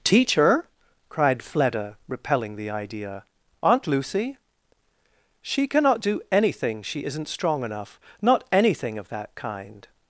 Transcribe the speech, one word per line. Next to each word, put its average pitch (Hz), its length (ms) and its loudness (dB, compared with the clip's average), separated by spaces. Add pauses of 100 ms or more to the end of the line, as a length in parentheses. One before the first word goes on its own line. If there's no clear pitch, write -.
"Teach 240 320 4
her?" 185 300 4 (440)
cried 135 340 2
Fleda, 110 540 -2 (100)
repelling 120 480 -4
the 104 140 -6
idea; 104 540 -8 (380)
"aunt 226 260 2
Lucy? 190 500 -2 (1040)
she - 260 -2
cannot 277 340 2
do 208 200 -2 (100)
anything 143 520 0
she 147 220 -8
isn't 147 240 -6
strong 151 360 -2
enough; 104 340 -8 (240)
not 240 300 4
anything 185 460 2
of 101 120 -10
that 107 260 -10
kind." 104 520 -10 (220)